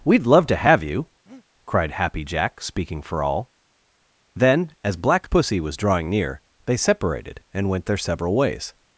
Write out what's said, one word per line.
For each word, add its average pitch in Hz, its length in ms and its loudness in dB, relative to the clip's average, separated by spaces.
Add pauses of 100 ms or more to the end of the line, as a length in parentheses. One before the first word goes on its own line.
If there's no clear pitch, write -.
"We'd 180 220 4
love 143 220 6
to - 80 0
have 117 280 4
you!" 78 240 -4 (580)
cried 82 260 0
Happy 82 320 -4
Jack, 80 380 -4
speaking 80 400 -6
for 78 220 -4
all. 73 260 -4 (840)
Then, 135 380 2 (100)
as 101 120 -2
Black 139 360 0
Pussy 117 300 2
was 76 160 -6
drawing 87 340 0
near, 87 320 -2 (240)
they 123 100 0
separated 90 640 -2 (140)
and 98 160 0
went 92 160 -2
their 101 120 0
several 87 360 -2
ways. 123 400 -2 (240)